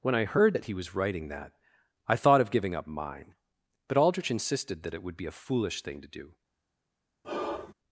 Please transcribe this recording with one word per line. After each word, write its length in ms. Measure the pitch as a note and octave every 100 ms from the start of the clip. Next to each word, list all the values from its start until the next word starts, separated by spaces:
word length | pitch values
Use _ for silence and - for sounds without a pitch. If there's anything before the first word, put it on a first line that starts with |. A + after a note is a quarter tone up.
When 140 | C3
I 100 | A#2+
heard 300 | G#2 - G#3+
that 140 | B2+ -
he 80 |
was 200 | F#2 E2+
writing 320 | F2+ G2 F2+ D#2
that 280 | C#2+ D#2 _ _ _ _ _ -
I 80 |
thought 260 | A2+ C#3+ C#3
of 120 | A2+
giving 200 | A#2 F#2+
up 140 | E2 D2
mine, 480 | D#2 D2 C#2 - _ _ _ _ _ _
but 80 | C#3
Aldrich 340 | D#3+ F3+ -
insisted 540 | A2+ - C3+ - E2+
that 100 | E2+
it 80 | E2+
would 140 | F#2 E2
be 100 | E2
a 60 |
foolish 500 | - - B2+ G2 -
thing 180 | - C#2+
to 80 | C#2+
do. 300 | D2+ D2 _ _ _ _ _ _ _ _ _ - - - - - - _